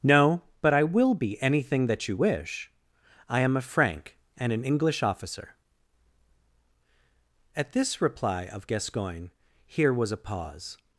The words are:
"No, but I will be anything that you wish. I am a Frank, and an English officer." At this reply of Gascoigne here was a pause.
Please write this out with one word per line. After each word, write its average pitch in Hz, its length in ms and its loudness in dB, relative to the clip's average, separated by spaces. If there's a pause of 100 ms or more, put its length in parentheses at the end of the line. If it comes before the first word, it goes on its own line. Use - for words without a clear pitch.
"No, 147 400 6 (180)
but 151 120 4
I 147 100 4
will 233 300 2
be 107 280 -4
anything 135 460 0
that 113 200 -2
you 95 100 -4
wish. 92 560 -2 (560)
I 120 140 0
am 131 160 2
a 131 40 0
Frank, 104 560 -2 (200)
and 120 160 -2
an 113 100 -2
English 147 420 0
officer." - 520 -6 (2000)
At 147 160 -6
this 262 280 -2
reply 98 460 0
of 101 200 -12
Gascoigne 92 600 -6 (380)
here 147 260 2
was 117 200 0
a 110 40 -4
pause. 82 600 -10 (220)